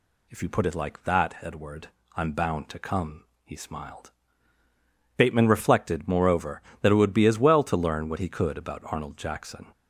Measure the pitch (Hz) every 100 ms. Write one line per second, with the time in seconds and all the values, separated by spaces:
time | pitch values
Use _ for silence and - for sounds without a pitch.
0 | _ _ _ - 87 - 80 82 76 -
1 | - 90 82 - - 78 76 76 - _
2 | _ - 80 76 82 78 - - - 98
3 | 80 76 _ _ _ 73 - - - -
4 | - _ _ _ _ _ _ _ _ _
5 | _ - 123 117 113 104 - 117 - 85
6 | - 90 90 85 95 - - - 104 104
7 | 101 110 107 110 143 160 - 90 85 78
8 | 78 80 87 - 82 73 78 73 - 82
9 | 73 73 80 76 - - - _